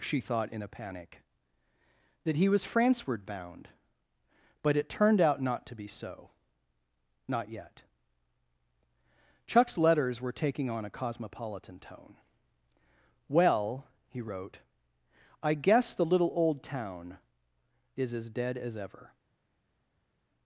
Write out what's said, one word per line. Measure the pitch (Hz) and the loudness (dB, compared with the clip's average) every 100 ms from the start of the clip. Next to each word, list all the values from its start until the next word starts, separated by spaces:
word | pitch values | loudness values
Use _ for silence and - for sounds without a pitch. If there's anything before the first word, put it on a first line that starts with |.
She | - 143 | -2 -4
thought, | - 117 107 | 0 -2 -2
in | 107 | -6
a | 101 | -8
panic, | - 104 90 85 - _ _ _ _ _ _ _ _ _ _ | -10 -10 -10 -14 -20 _ _ _ _ _ _ _ _ _ _
that | 165 147 | -2 2
he | 196 | 2
was | 196 | 2
Franceward | - 233 247 247 - 110 | 2 2 4 2 0 -6
bound, | 98 101 87 87 - _ _ _ _ _ _ _ _ _ | -6 -10 -10 -14 -20 _ _ _ _ _ _ _ _ _
but | 151 | 0
it | 147 139 | 0 -2
turned | - 208 208 | 2 4 6
out | 160 135 | 4 4
not | 131 120 - | -2 -2 -6
to | |
be | 110 104 | -12 -12
so. | - 101 87 87 _ _ _ _ _ _ _ _ _ - | -10 -10 -12 -18 _ _ _ _ _ _ _ _ _ -6
Not | 123 110 | -4 -4
yet. | 110 85 - _ _ _ _ _ _ _ _ _ _ _ _ _ _ _ _ - | -12 -14 -20 _ _ _ _ _ _ _ _ _ _ _ _ _ _ _ _ 2
Chuck's | 233 247 - | 4 4 4
letters | 160 160 127 117 | 4 6 2 -2
were | 127 | -6
taking | - 151 135 131 | -2 -2 0 -4
on | 113 | -4
a | 104 | -6
cosmopolitan | - 123 117 110 - 113 98 - 90 | -6 -6 -6 -10 -8 -10 -10 -12 -18
tone. | - 95 - - _ _ _ _ _ _ _ _ _ _ _ | -18 -18 -20 -20 _ _ _ _ _ _ _ _ _ _ _
"Well," | 147 175 113 104 127 - _ _ | 4 4 4 0 -6 -12 _ _
he | 127 | -10
wrote, | 107 95 95 - _ _ _ _ _ _ _ _ | -8 -8 -10 -16 _ _ _ _ _ _ _ _
"I | 156 | -2
guess | 151 139 226 - | 2 6 6 4
the | - | 0
little | 165 180 170 | 4 4 4
old | 170 165 143 | 2 2 0
town | - 139 107 90 87 87 _ _ _ _ _ _ _ | -4 -6 -6 -8 -12 -16 _ _ _ _ _ _ _
is | - 127 | -6 -4
as | 117 113 | -4 -6
dead | 117 123 123 | -4 -4 -4
as | 120 | -8
ever. | 110 98 - - _ _ _ _ _ _ _ _ _ _ _ _ _ | -8 -10 -14 -20 _ _ _ _ _ _ _ _ _ _ _ _ _